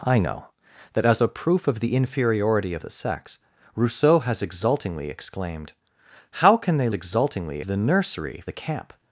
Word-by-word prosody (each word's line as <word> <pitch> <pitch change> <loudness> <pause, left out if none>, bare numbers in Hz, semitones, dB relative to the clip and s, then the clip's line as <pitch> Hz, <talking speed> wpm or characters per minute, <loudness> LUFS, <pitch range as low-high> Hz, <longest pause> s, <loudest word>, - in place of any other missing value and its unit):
I 125 -1 +4
know, 90 - -3 0.5
that 110 - 0
as 115 0 +5
a 115 - +6
proof 175 +8 -1
of 130 -6 +1
the 115 +2 -1
inferiority 110 -7 +1
of 80 - -6
the - - -12
sex, - - -5 0.4
Rousseau 120 +8 +4
has 125 -5 -3
exultingly 90 - -2
exclaimed, 80 -2 -7 0.6
How 200 +6 +7
can 180 -9 0
they 125 -4 +1
exultingly 90 - -2
the 100 0 -3
nursery 180 - 0
the - - -9
camp! - - -8
115 Hz, 160 wpm, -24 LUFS, 95-140 Hz, 0.6 s, How